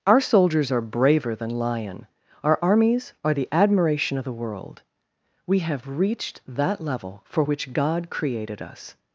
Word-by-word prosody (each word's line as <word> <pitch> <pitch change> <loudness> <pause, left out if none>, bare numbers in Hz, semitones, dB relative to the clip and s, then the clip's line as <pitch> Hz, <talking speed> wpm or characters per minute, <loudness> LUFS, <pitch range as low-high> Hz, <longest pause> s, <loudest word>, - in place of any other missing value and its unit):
Our 215 +5 +9
soldiers 180 - +3
are 125 -2 +1
braver 120 +2 +2
than 115 +1 -6
lion, 120 -4 -4 0.4
our 155 +1 +3
armies 225 +7 +3
are 155 0 +2
the 135 -2 -2
admiration 165 -6 +3
of 135 - -3
the 130 - -6
world, 115 -4 -8 0.6
we 195 +1 +2
have 145 -6 -4
reached 190 +11 -2
that 145 +10 -1
level 115 - -7
for 155 - 0
which 145 -3 -1
God 160 +5 -1
created 110 -7 -4
us. - - -13
145 Hz, 155 wpm, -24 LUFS, 120-175 Hz, 0.6 s, Our